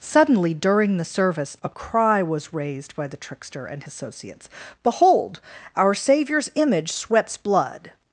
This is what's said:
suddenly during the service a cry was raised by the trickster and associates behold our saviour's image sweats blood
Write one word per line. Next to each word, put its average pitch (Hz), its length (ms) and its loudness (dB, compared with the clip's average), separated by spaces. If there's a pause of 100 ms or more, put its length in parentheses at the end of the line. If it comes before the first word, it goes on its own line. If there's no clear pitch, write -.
suddenly 226 520 4
during 202 420 2
the 165 80 -4
service 170 580 -2
a 147 60 -6
cry 220 540 0
was 160 280 -4
raised 143 440 -8
by 151 100 -6
the 143 120 -12
trickster - 500 -14
and 143 200 -12
associates - 600 -14 (360)
behold 247 580 4 (340)
our 196 200 2
saviour's 294 600 0
image 214 380 0
sweats - 460 0
blood 160 540 -2 (200)